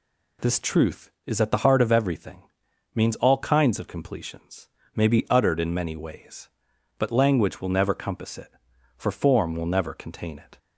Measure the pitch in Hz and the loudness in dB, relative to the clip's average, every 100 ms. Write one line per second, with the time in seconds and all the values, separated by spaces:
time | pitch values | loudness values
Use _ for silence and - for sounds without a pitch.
0 | _ _ _ _ 123 - - 175 104 - | _ _ _ _ -2 -2 0 2 2 0
1 | - _ - 104 127 113 135 135 113 117 | -18 _ -8 -2 0 2 4 4 4 2
2 | 104 82 - 90 _ _ _ _ _ 113 | 0 -6 -10 -18 _ _ _ _ _ 0
3 | 113 110 127 147 - 151 143 101 90 87 | 0 2 2 2 2 2 2 0 -8 -10
4 | 82 87 - - _ - - _ _ - | -10 -12 -12 -18 _ -20 -20 _ _ 0
5 | 110 117 - 123 104 82 82 90 85 78 | 2 2 2 2 2 0 -2 -2 -4 -6
6 | 78 78 - - - _ _ _ _ _ | -10 -14 -18 -20 -20 _ _ _ _ _
7 | 110 117 139 135 98 - 95 92 98 92 | -2 2 4 4 2 0 -2 0 0 0
8 | - 90 - - - _ _ _ _ _ | -4 -8 -10 -14 -18 _ _ _ _ _
9 | 107 - 143 123 82 82 82 92 80 - | -6 0 2 2 0 -2 0 -2 -2 -8
10 | - - 85 73 - - _ | -14 -10 -10 -10 -18 -20 _